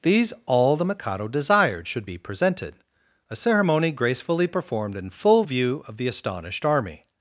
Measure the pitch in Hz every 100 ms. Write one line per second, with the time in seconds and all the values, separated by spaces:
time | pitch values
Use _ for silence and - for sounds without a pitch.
0 | 160 214 233 - - 127 127 151 180 202
1 | - 98 107 143 143 208 165 87 82 123
2 | 98 87 - 98 - - 78 - _ _
3 | _ _ _ 110 233 214 185 156 165 143
4 | 120 123 - 170 175 180 - 110 104 98
5 | 92 - 208 226 185 127 123 139 - 110
6 | 123 - 107 92 82 - 151 147 98 76
7 | _ _